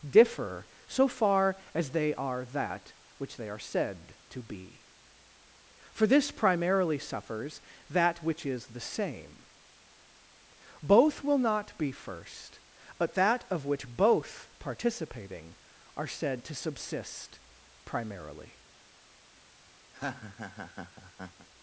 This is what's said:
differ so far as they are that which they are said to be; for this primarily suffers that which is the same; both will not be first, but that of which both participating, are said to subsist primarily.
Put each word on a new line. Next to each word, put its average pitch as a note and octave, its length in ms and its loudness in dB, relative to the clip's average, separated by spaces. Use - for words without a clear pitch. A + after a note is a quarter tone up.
differ B2 600 6
so C4+ 200 4
far G3 500 4
as D3+ 180 -2
they D3+ 240 2
are B2+ 300 -4
that A#2+ 480 -6
which - 200 -8
they A2 120 -6
are G#2+ 100 -6
said G2+ 560 -4
to B2+ 120 -10
be; G2 440 -14
for A3 160 2
this C#4 240 6
primarily F3+ 680 2
suffers A#2+ 640 -6
that E3+ 360 0
which D#3 220 -2
is B2+ 240 -4
the A#2 100 -12
same; B2 680 -8
both A3 420 6
will C#4+ 140 2
not G#3+ 400 0
be C#3+ 140 0
first, - 680 -12
but E3 160 0
that G#3+ 380 2
of D#3+ 120 -2
which C#3+ 240 -2
both F3+ 720 2
participating, G2 1000 -6
are C#3 120 -4
said C3 360 -4
to D3+ 120 -10
subsist - 840 -8
primarily. E2+ 720 -8